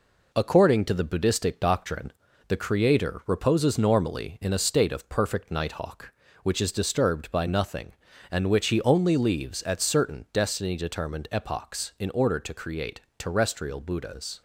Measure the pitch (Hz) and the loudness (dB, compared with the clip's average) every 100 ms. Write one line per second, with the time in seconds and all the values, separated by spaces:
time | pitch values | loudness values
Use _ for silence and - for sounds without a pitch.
0 | _ _ _ - - 175 190 113 98 87 | _ _ _ -2 4 6 8 6 2 0
1 | 80 90 110 - 92 - 87 90 - - | 0 2 2 2 -2 0 0 0 -2 -8
2 | 67 _ _ _ _ 92 - 101 117 143 | -8 _ _ _ _ -4 -2 2 4 2
3 | 80 - - 90 127 160 147 120 107 110 | 0 -6 -4 0 2 2 2 2 4 4
4 | 82 85 53 92 98 98 - 147 92 - | 2 -4 -8 -6 -2 0 0 2 2 -2
5 | - - 104 101 - 80 80 - - - | -4 -2 0 -2 -4 -4 -4 -6 -10 -12
6 | - _ _ - 95 92 95 - 98 - | -20 _ _ -4 -2 0 0 0 -2 2
7 | 104 80 - 87 87 98 - 65 - _ | 2 0 -4 -2 0 0 -2 -6 -10 _
8 | _ - - 90 95 104 - 110 127 170 | _ -20 -6 -2 2 2 2 2 4 4
9 | 180 156 117 82 65 - - 92 - 151 | 4 2 2 0 -4 -6 -4 -2 0 0
10 | - 71 - 104 104 - 95 87 82 - | 0 -6 -4 -2 -2 -2 -4 -4 -6 -4
11 | 78 78 82 110 - 64 - - - _ | -6 -6 -6 -6 -4 -8 -8 -10 -10 _
12 | 98 - 131 76 - 80 85 80 65 - | -4 0 0 0 -6 -12 -8 -6 -8 -10
13 | _ _ - 92 113 - 73 69 73 85 | _ _ -2 0 0 -2 -8 -8 -6 -6
14 | - - - - | -6 -12 -12 -12